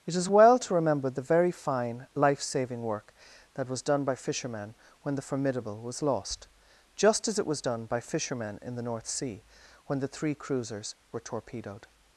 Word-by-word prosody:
It 170 - -3
is 180 +1 0
well 220 +5 +11
to 235 -5 -3
remember 150 -5 +3
the 140 +2 -6
very 170 +6 +4
fine 125 -5 -4
life 140 -1 +4
saving 125 -4 -3
work 105 -2 -5 0.4
that 135 -2 -4
was 130 -2 -4
done 145 0 +1
by 135 -2 0
fishermen 115 -6 -6 0.3
when 145 -1 -3
the 135 - -4
Formidable 125 -7 -3
was 120 +4 -8
lost, 140 -5 -2 0.5
just 215 +3 +5
as 220 -2 -1
it 205 - +1
was 150 -3 -2
done 115 -3 -3
by 120 +1 -2
fishermen 120 -7 -5
in 125 0 -10
the 120 - -6
North 115 -2 -6
Sea - - -4 0.4
when 145 - -1
the 135 +1 -3
three 145 +2 -3
cruisers 115 -7 -5 0.2
were 115 - -7
torpedoed. 110 -3 -11
135 Hz, 185 wpm, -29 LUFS, 115-150 Hz, 0.5 s, well